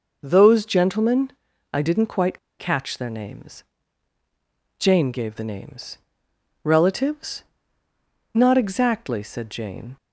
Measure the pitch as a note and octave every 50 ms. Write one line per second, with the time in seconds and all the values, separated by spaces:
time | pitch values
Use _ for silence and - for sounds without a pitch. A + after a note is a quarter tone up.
0 | _ _ _ _ - C3+ D#3 F#3+ G3+ A3 A#3 A3+ G#3 - - F#3 F3+ F#3 - A3
1 | A3 A#3 B3 C4 C4+ C4 _ _ _ _ _ _ _ _ - C#3+ D3+ D#3 E3+ G#3
2 | A3+ G#3+ - - F3+ F#3 F#3 _ _ _ _ _ - - E3 C3+ - - - -
3 | B2+ A#2+ A2+ A2 G#2+ G#2 A2+ A2+ - - - - _ _ _ _ _ _ _ _
4 | _ _ _ _ _ _ _ _ _ _ _ _ _ _ _ _ - F#3+ F#3+ F3+
5 | D3 B2+ A#2+ B2+ A2+ A2 G#2+ - A2+ A2 G#2 G2 - - - - - - - _
6 | _ _ _ _ _ _ _ _ _ _ _ _ _ D3+ D#3+ D#3+ E3+ F#3+ F#3 -
7 | C4 C#4+ D4+ _ - - - - _ _ _ _ _ _ _ _ _ _ _ _
8 | _ _ _ _ _ _ _ A3+ B3 B3+ C4 C4 A3+ F#3+ F#3+ - B3 B3 A3+ -
9 | _ - A#2+ G#2 G#2 - - A#2+ A2+ G#2+ - - A2 G2+ F#2 G2 G#2 A#2 C3 _
10 | _ _